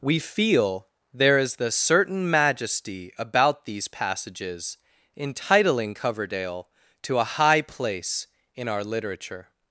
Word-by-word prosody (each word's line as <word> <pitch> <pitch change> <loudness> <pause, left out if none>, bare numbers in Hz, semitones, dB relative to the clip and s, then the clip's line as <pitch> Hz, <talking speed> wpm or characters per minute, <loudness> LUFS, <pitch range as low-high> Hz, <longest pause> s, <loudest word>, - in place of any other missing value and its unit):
We 145 +4 +2
feel 125 - +1 0.3
there 135 +2 +6
is 135 -3 0
the 120 -1 -2
certain 185 - +3
majesty 115 - 0
about 145 +6 +2
these 105 -3 -6
passages 95 -2 -6 0.4
entitling 140 - +2
Coverdale 95 -6 -5 0.3
to 130 - -2
a 115 - +3
high 155 +5 +4
place 100 - -5 0.3
in 125 -2 -7
our 105 -1 -3
literature. 115 +2 -8
120 Hz, 115 wpm, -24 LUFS, 100-145 Hz, 0.4 s, there